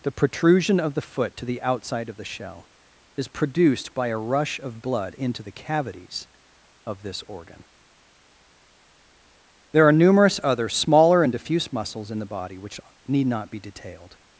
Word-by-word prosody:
The 140 - -3
protrusion 170 +7 +3
of 155 -4 -3
the 155 - -2
foot - - -6
to - - -10
the 125 0 -6
outside 120 -2 -4
of 110 - -13
the 105 - -14
shell - - -12 0.5
is 135 -3 -5
produced 150 0 0
by 125 -2 -3
a 110 -1 -3
rush 135 +7 -2
of 120 -4 -12
blood 115 -8 -5
into 120 -4 -6
the 100 - -15
cavities 150 +5 -7 0.6
of 105 -2 -10
this 95 -3 -9
organ. - - -17 2.1
There 155 0 +7
are - - +9
numerous 195 +5 +6
other 120 -5 0
smaller 160 - +6
and 125 - +2
diffuse 155 +8 -3
muscles 110 +1 -7
in 110 - -7
the 105 - -7
body 95 -2 -10
which 100 +1 -13 0.3
need 135 0 +1
not 115 -4 -4
be 110 - -11
detailed. 100 -1 -17
125 Hz, 165 wpm, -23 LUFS, 110-155 Hz, 2.1 s, are